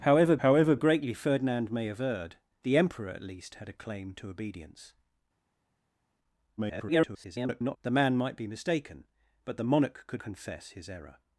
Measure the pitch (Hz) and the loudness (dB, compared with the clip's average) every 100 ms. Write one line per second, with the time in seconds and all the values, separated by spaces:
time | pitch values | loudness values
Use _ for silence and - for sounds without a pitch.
0 | 147 147 170 151 135 143 160 139 156 156 | 6 6 6 6 6 6 6 6 6 4
1 | 135 107 147 139 131 120 110 117 110 107 | 0 -4 0 2 2 0 -2 -2 -4 -4
2 | 131 104 85 - _ _ 127 139 175 - | -4 -4 -6 -14 _ _ 2 4 4 -2
3 | 98 - 95 92 - - 98 - - 101 | -10 -8 -12 -14 -16 -16 -16 -14 -12 -10
4 | 95 95 104 87 107 92 78 - - _ | -10 -12 -12 -10 -10 -10 -16 -20 -20 _
5 | _ _ _ _ _ _ _ _ _ _ | _ _ _ _ _ _ _ _ _ _
6 | _ _ _ _ _ - 104 101 131 165 | _ _ _ _ _ -6 -6 -6 -2 0
7 | 160 101 98 123 127 117 123 - 123 131 | 0 -4 -12 -6 -6 -4 -6 -4 -2 2
8 | 139 127 127 - 110 110 - 165 - 78 | 2 2 -2 -6 -10 -6 -4 -4 -4 -20
9 | - _ _ _ - 117 113 147 135 - | -20 _ _ _ -10 -4 2 2 2 -2
10 | - 120 - 98 - 78 - 98 87 90 | -12 -12 -10 -12 -12 -12 -14 -18 -14 -14
11 | 76 69 _ | -16 -20 _